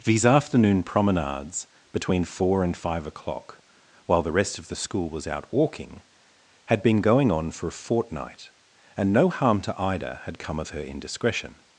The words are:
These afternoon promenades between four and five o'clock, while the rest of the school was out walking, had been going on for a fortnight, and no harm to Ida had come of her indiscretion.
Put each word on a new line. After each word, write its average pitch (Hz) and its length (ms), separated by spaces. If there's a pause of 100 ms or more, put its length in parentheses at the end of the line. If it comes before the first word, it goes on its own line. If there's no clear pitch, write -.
These 110 220
afternoon 120 560
promenades 78 840 (240)
between 92 320
four 95 400
and 87 120
five 82 300
o'clock, - 560 (440)
while 87 160
the 78 100
rest 98 260
of 85 120
the - 60
school 87 340
was 78 180
out 73 240
walking, 135 520 (640)
had 107 160
been 110 200
going 120 280
on 80 220
for - 160
a - 140
fortnight, 80 680 (440)
and 98 160
no 139 160
harm 117 340
to - 160
Ida 85 460
had - 160
come 78 180
of 78 120
her 73 140
indiscretion. 69 760 (200)